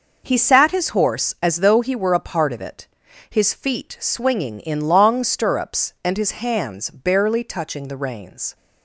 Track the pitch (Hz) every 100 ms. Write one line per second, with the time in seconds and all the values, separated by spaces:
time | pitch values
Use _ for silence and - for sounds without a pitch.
0 | _ _ - 254 - 262 311 370 - 214
1 | 143 117 - - 175 165 196 220 233 247
2 | 185 175 - 170 147 113 92 - - _
3 | _ - - 220 208 - 277 240 - -
4 | - - 254 240 131 107 - 151 151 180
5 | 214 247 247 - 214 127 - - - _
6 | 180 190 208 - 240 226 123 95 - 127
7 | 180 190 214 233 240 190 156 143 139 135
8 | 139 113 92 64 - - _ _